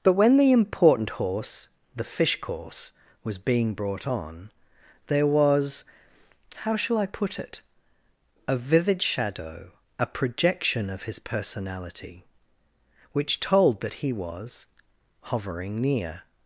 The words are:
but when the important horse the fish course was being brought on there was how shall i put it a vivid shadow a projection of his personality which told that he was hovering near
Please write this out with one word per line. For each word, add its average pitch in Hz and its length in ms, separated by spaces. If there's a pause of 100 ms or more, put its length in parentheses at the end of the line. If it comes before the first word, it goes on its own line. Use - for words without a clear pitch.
but 185 100
when 220 240
the 277 140
important 175 600
horse - 580 (260)
the 117 80
fish - 380
course - 500 (320)
was 107 140
being 117 360
brought 98 340
on 90 420 (580)
there 143 200
was 143 580 (720)
how 220 180
shall 226 220
i 208 80
put - 340
it - 220 (880)
a 131 100
vivid 165 440
shadow 85 720 (280)
a 123 60
projection 123 840
of 95 140
his - 160
personality 92 1040 (880)
which 143 260
told 180 420
that 107 120
he 139 220
was 95 540 (540)
hovering 101 600
near 107 420 (220)